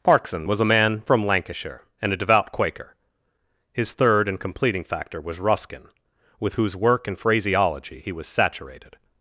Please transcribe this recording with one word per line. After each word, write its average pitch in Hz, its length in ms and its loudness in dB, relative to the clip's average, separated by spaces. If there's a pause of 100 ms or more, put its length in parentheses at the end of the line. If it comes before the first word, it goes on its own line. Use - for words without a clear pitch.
Parkson 92 460 2
was 104 140 0
a 110 100 4
man 110 300 2
from 110 240 2
Lancashire, 90 560 -4 (200)
and 98 120 0
a 85 40 -2
devout 101 360 2
Quaker; - 420 -4 (800)
his 117 180 -2
third 104 380 2
and 95 100 -6
completing 95 460 -2
factor 80 340 -8
was 82 220 -10
Ruskin, - 480 -2 (500)
with 104 140 -2
whose 104 200 0
work 117 320 2
and 95 140 -6
phraseology 98 840 0
he 98 80 -6
was 80 140 -10
saturated. - 680 -4 (240)